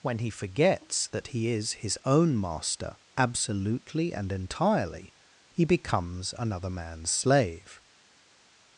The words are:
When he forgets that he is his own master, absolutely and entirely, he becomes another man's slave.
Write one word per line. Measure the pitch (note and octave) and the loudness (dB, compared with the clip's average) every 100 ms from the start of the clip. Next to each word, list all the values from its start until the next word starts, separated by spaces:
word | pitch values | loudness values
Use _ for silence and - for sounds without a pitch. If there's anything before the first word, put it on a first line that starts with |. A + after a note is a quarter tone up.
When | C3+ A#2 | -2 -2
he | A#2 | -4
forgets | - G2+ F#2+ F3+ E3 - - - | -4 -6 2 4 4 -2 -4 -4
that | G#2+ - | -6 -4
he | A#2 A2+ | -2 0
is | A2+ G#2+ - | 0 -2 -6
his | - - | -6 -2
own | C3 D3 E3+ A#2+ | 4 4 6 2
master, | F2+ D#2 - - E2 - _ - | -2 -4 -4 -4 -6 -10 _ 0
absolutely | B2 A#2+ - G2+ G2 A#2+ - D#3 E3+ | 0 0 -2 0 0 -2 -4 -4 -2
and | - F#2+ | -4 -4
entirely, | F#2+ F#2 - F3+ G3+ F2+ D#2 F#2+ _ _ _ _ | -4 -6 0 2 2 0 -6 -14 _ _ _ _
he | - | 0
becomes | D#3+ F3+ - G#2 F2 F2+ F#2 - | 2 2 2 0 0 -6 -6 -4
another | A#2 F#2 F#2 | -4 -2 -4
man's | F#2 E2 E2 E2 | -6 -8 -8 -4
slave. | - B2+ C#3 G2+ E2 - - _ _ _ _ _ _ _ _ _ | 0 4 4 4 -4 -14 -20 _ _ _ _ _ _ _ _ _